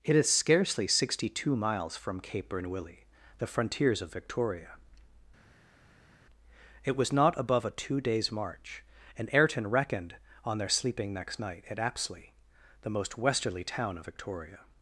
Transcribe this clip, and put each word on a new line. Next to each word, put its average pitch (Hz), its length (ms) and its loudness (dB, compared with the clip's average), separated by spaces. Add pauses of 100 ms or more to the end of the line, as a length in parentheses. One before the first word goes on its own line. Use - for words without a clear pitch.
It 151 120 4
is 147 160 6
scarcely 156 560 4
sixty - 420 0
two - 260 0
miles 104 400 0
from 92 260 -6
Cape - 280 -6
Bernouilli 90 560 -6 (320)
the - 80 -2
frontiers 117 560 2
of 87 100 -8
Victoria. 95 640 -4 (2000)
It 135 100 2
was 131 160 2
not 147 280 6
above 123 260 2
a 104 60 -2
two - 280 -2
days' 113 320 0
march, - 540 -8 (320)
and 107 160 -6
Ayrton 135 360 4
reckoned 107 460 0 (300)
on 110 120 -2
their 101 120 -2
sleeping 107 440 -2
next 92 260 -8
night 98 300 -8
at 107 100 -6
Apsley, - 540 -4 (500)
the 117 60 -6
most 104 280 -4
westerly 113 480 -2
town 101 320 -4
of 80 100 -12
Victoria. 90 560 -10 (200)